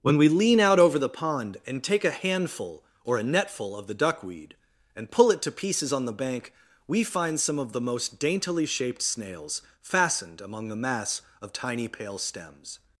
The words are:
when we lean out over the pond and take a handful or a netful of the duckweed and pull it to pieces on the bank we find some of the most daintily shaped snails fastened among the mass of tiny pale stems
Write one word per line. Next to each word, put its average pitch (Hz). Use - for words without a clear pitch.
when 147
we 151
lean 220
out 196
over 160
the 135
pond 131
and 131
take 208
a 165
handful 170
or 120
a 107
netful 123
of 101
the 107
duckweed 95
and 110
pull 240
it 175
to 156
pieces 156
on 131
the 117
bank 123
we 208
find 165
some 147
of 123
the 120
most 123
daintily 170
shaped 123
snails 95
fastened 123
among 110
the 107
mass 117
of 104
tiny 120
pale 104
stems 73